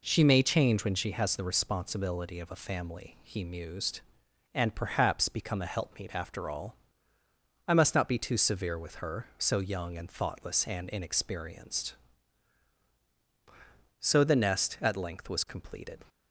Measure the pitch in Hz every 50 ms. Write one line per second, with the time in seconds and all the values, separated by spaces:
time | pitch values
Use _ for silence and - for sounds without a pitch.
0 | - - - 170 151 143 135 131 131 - - 165 143 123 113 104 - 104 95 -
1 | - 107 92 - 107 95 - - 95 90 87 - - - 104 92 85 - - 104
2 | 98 92 87 87 87 85 87 85 85 - 90 - - - 95 87 85 85 82 -
3 | - - - - - - - 107 90 85 90 87 85 82 85 98 - - - -
4 | - - _ _ _ _ _ _ _ _ - 139 120 113 - - 120 - - -
5 | 127 107 - - - - - 110 - - 113 98 90 87 - 113 - - - -
6 | 101 - - 90 87 - - 98 87 78 73 73 87 113 - _ _ _ _ _
7 | _ _ _ _ _ _ _ _ _ _ _ _ _ - 170 165 151 - - 156
8 | 123 - 123 120 - - 123 110 - - 107 92 95 85 85 82 82 80 - -
9 | - 82 80 107 123 - - _ - - 117 101 95 95 98 90 85 85 87 82
10 | 87 90 - - 101 82 - - - 87 90 - - - 98 87 92 92 - 98
11 | 87 - - - - - 98 82 82 82 - - - - - - - - - _
12 | _ _ _ _ _ _ _ _ _ _ _ _ _ _ _ _ _ _ _ _
13 | _ _ _ _ _ _ _ _ _ - - - - - - _ _ _ _ _
14 | - - - 147 143 151 151 127 107 98 95 - - - - - - 113 104 98
15 | 90 87 85 - - - 95 78 - - - 87 - - - - - - 85 82
16 | - - _ _ _ _